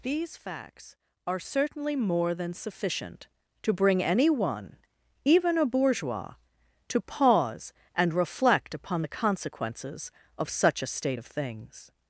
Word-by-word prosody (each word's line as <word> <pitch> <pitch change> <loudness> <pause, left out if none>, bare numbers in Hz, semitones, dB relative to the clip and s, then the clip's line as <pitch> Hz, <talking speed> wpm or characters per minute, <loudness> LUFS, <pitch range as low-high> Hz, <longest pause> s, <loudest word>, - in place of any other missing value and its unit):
These 310 +5 -3
facts - - -12 0.3
are 185 +1 -1
certainly 295 - -2
more 175 -8 +1
than 175 0 -5
sufficient 200 +3 -6 0.3
to 215 - +1
bring 195 0 +4
any 230 - +4
one, 160 - -1 0.5
even 340 +3 +5
a 315 - +4
bourgeois, 230 - 0 0.5
to - - +1
pause - - +3 0.2
and 175 -2 +3
reflect 180 +9 +3
upon 175 -4 -4
the 155 - -4
consequences 155 - -4 0.3
of - - -3
such - - +3
a - - -3
state 130 -3 -3
of 115 - -12
things. 125 -7 -8
185 Hz, 135 wpm, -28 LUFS, 165-270 Hz, 0.5 s, even